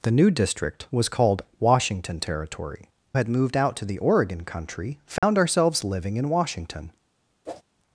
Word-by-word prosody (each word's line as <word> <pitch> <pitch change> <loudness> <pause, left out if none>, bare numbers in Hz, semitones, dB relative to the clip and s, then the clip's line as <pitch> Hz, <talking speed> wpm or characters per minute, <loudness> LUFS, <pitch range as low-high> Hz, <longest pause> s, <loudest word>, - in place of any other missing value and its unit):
The - - 0
new 155 - +6
district 100 - -2
was 120 -2 +1
called 100 -6 +2 0.2
Washington 105 -8 +2
Territory, 80 0 -7 0.2
had 130 -4 +1
moved 130 +2 0
out 135 -1 +1
to - - -8
the 100 -2 -6
Oregon 90 -2 +1
Country 105 - -9
found 205 +2 +1
ourselves 170 - +3
living 100 +1 -4
in 135 +5 -2
Washington. 85 - -3
115 Hz, 145 wpm, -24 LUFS, 95-140 Hz, 0.2 s, new